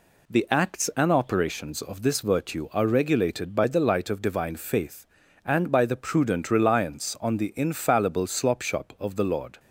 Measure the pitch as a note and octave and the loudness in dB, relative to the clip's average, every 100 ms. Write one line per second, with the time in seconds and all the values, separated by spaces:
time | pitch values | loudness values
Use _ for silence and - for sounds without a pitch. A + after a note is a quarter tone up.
0 | _ _ _ A#2 - C3+ F#3 - - - | _ _ _ 0 2 0 0 -4 -4 0
1 | D#3+ D#3 B2+ G2 D#2+ - D2+ D2+ - G2 | 2 2 2 0 0 -4 -10 -10 -10 -2
2 | B2 C#3+ G#2 F#2 - D#2+ D2 G2+ A2 B2 | -2 0 0 0 0 -8 -4 0 2 2
3 | D3 C#3+ F2 - F2+ G#2 A#2 E3 C#3 F#2 | 2 2 2 -2 -4 0 2 2 2 0
4 | - G2 G#2 F#2 E2 E2 - A#2 D2+ - | -2 -4 -2 -2 -4 -6 -2 -2 -2 -12
5 | - _ _ _ - D3+ E3+ C3+ A#2+ B2+ | -20 _ _ _ -2 -2 2 2 2 -2
6 | - E3 B2 F2 - A2+ A2 A#2 F2 D2 | 0 2 2 0 2 2 4 2 0 -6
7 | - - A#2 A2 G#2 - D3+ D#3+ - A#2+ | -10 -4 -2 -2 -2 -2 -4 0 2 4
8 | G2 F2 F#2 - B2+ A#2+ - D2+ - - | 2 0 -2 0 0 0 -2 -6 -6 -8
9 | G2+ F#2+ G2 D#2+ B1+ - _ | -6 -2 0 -2 -4 -18 _